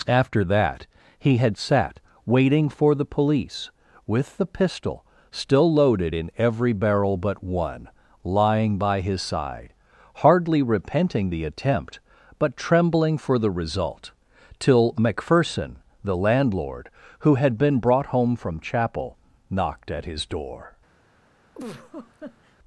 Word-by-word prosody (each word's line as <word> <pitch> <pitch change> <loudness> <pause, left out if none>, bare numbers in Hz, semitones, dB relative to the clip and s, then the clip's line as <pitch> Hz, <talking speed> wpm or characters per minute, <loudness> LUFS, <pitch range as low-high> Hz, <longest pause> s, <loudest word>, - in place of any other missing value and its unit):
After 120 -3 +2
that 95 -9 0 0.3
he 135 -4 +3
had 115 -6 +1
sat - - 0 0.3
waiting 135 +6 +4
for 150 +1 +3
the 145 0 -2
police, 145 -1 -2 0.4
with 120 +7 -2
the 195 - -1
pistol, 185 -1 -4 0.3
still 145 +5 +3
loaded 115 - +3
in 85 0 -5
every 120 +1 +1
barrel 100 -2 +1
but 100 +2 -4
one, 90 -2 -5 0.3
lying 105 +3 +2
by 100 0 0
his 95 0 -3
side, - - -7 0.4
hardly 160 0 +5
repenting 115 - -1
the 80 -2 -5
attempt, 75 - -3 0.4
but 150 -4 -1
trembling 165 -2 +2
for 130 -3 0
the 110 -2 0
result, 85 -3 -5 0.5
till 120 -3 +4
Macpherson, 115 - 0 0.3
the 95 -3 -2
landlord, 100 - 0 0.3
who 150 -2 +5
had 130 -4 +1
been 145 -3 +3
brought 125 +4 +2
home 120 -1 +1
from 85 -7 -8
chapel, 115 +5 -4 0.3
knocked - - -4
at - - -7
his 80 -2 -6
door. - - -11
115 Hz, 125 wpm, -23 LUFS, 100-145 Hz, 0.5 s, hardly